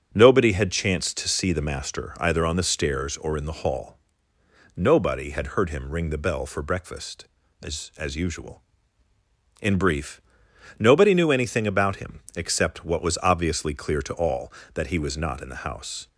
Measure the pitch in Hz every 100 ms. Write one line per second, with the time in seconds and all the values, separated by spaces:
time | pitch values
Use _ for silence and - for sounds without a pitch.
0 | _ 101 123 131 120 95 98 - 101 90
1 | - - - - 95 78 73 67 69 -
2 | - - 85 85 82 87 87 - 78 67
3 | 69 - 78 76 73 78 80 64 - -
4 | _ _ _ _ _ _ _ - 101 160
5 | 82 65 71 71 71 - 90 76 67 82
6 | 82 76 87 69 69 - 71 90 - -
7 | - - - _ _ _ - 73 - -
8 | 76 73 87 80 60 - _ _ _ _
9 | _ _ _ _ _ _ 101 98 92 73
10 | - - _ _ _ _ - - 110 151
11 | 208 180 160 131 117 120 107 95 98 -
12 | - - - - 82 - 82 - 82 82
13 | 85 80 92 87 82 78 78 73 - 73
14 | 67 - 85 62 58 - - - 73 87
15 | 73 76 78 65 65 64 71 58 - -
16 | -